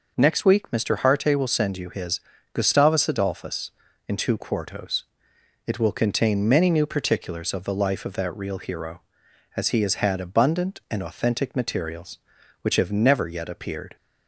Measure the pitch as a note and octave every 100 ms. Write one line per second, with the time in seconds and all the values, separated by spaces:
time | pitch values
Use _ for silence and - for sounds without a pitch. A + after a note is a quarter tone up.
0 | _ - C#3+ - G3 F#3+ - A2+ - G#2
1 | C3 C#3+ D3+ C#3+ C3 - G2+ F#2 F2+ G2+
2 | F2 - _ _ _ - A2 - D3+ D#3
3 | - B2+ G2 E2+ D#2 - - _ _ _
4 | - G2 - A2 - F#2 D2+ G2 - -
5 | _ _ _ _ _ _ - A2+ A2 -
6 | G#2+ - A2 G2+ G#2 C3+ F#3 D#3+ D3 -
7 | - A2 - E2+ E2+ F#2 F#2 G2 G2 F#2+
8 | G#2 F#2 F#2 G#2 G2 F#2+ - E2+ E2 E2
9 | _ _ _ _ _ - - A#2 G2+ -
10 | G#2 F#2+ F2+ A2+ C3+ E3 F#3 - _ A2
11 | E2+ - A#2+ A#2+ C3+ B2+ A#2+ G2+ D#2+ E2
12 | E2+ - _ _ _ _ A#2+ - F#2 G2+
13 | A#2+ C#3 E2+ E2 E2 F2 - D#2 F2 -
14 | _ _